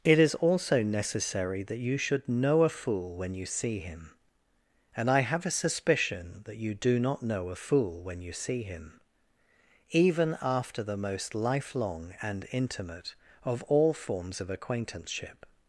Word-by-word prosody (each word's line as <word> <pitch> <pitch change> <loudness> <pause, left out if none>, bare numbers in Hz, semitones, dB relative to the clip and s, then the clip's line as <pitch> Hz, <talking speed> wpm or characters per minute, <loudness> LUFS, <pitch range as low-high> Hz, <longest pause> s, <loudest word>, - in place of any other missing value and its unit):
It 160 -1 +9
is 160 -2 +8
also 170 -6 +4
necessary 105 -3 -1
that 110 +3 -7
you 125 +2 -1
should 140 0 0
know 135 +6 +5
a 160 - +6
fool 90 - -4
when 95 +1 -6
you 95 0 -7
see 110 +4 -2
him; 85 -4 -12 0.8
and 120 +2 +2
I 135 - +7
have 160 +7 0
a 180 - +1
suspicion 105 - +1
that 110 -1 -12
you 110 -1 -4
do 120 +4 +2
not 130 +3 0
know 105 -7 -3
a 90 - -7
fool 95 - +1
when 90 -1 -9
you 90 -1 -11
see 125 +6 -3
him, 80 -6 -13 0.9
even 165 -1 +4
after 130 -2 -1
the 105 -2 -5
most 100 +1 -4
lifelong 110 - -2
and 100 -3 -6
intimate 100 -9 -5 0.3
of 125 -1 -2
all 150 +2 +6
forms 95 - -6
of 95 - -7
acquaintanceship." 95 -5 -6
110 Hz, 160 wpm, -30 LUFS, 95-135 Hz, 0.9 s, It